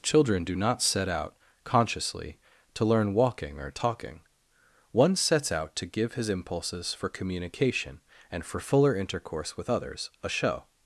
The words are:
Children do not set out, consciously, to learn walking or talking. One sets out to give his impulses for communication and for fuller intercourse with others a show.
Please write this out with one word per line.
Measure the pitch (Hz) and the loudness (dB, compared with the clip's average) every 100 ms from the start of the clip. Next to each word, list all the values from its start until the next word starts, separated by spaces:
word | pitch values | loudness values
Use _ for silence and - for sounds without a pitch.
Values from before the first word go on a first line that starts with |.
Children | - 156 139 95 | 6 4 6 2
do | 85 | 0
not | 90 107 127 | 0 0 2
set | - 98 92 | 0 0 0
out, | 80 78 _ _ _ | -2 -4 _ _ _
consciously, | - 123 113 - - 82 78 - _ _ _ | 2 4 4 -2 -6 -6 -12 -14 _ _ _
to | - | -2
learn | 110 113 104 | 4 4 4
walking | 98 127 - 71 71 | 4 2 0 -10 -8
or | 98 | -10
talking. | - 120 113 - 90 _ _ _ _ _ _ _ | -2 -2 -2 -12 -14 _ _ _ _ _ _ _
One | 107 160 | 4 6
sets | 190 - 156 139 | 4 2 2 2
out | 82 78 - | -4 -4 -8
to | |
give | 90 - 113 | -6 -2 -2
his | - 110 | -2 -2
impulses | 92 90 87 - 90 87 | -2 -2 -6 -4 -6 -8
for | - 101 | -6 -6
communication | - 95 90 87 - 131 - - 73 _ - - | -4 -4 -4 -6 0 0 0 -6 -12 _ -20 -10
and | 87 | -8
for | - - | -6 -8
fuller | - 139 143 | 2 4 6
intercourse | 98 95 87 - 78 - | 2 -2 -6 -6 -6 -6
with | - 82 | -8 -2
others | - 69 - - _ | -2 -4 -10 -14 _
a | 101 | -6
show. | - 127 - - _ | -2 -2 -2 -10 _